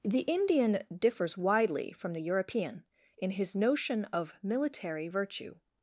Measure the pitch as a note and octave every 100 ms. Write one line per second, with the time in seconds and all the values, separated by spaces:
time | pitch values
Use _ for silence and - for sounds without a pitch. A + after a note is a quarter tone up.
0 | G#3 B3+ - F4 G4 D#4 A#3 G3+ - E3+
1 | A3+ - E3+ - F3+ G#3+ A3 D3+ - -
2 | F3+ E3 D#3+ F#3+ F#3 A#3 D#3+ - _ _
3 | _ - F#3 F#3+ F#3+ G3 A3+ C#4+ - A3+
4 | G3+ E3+ D#3 - G3 B3 D4 C#4+ F3 D#3
5 | E3 F#3+ G3 - - - _ _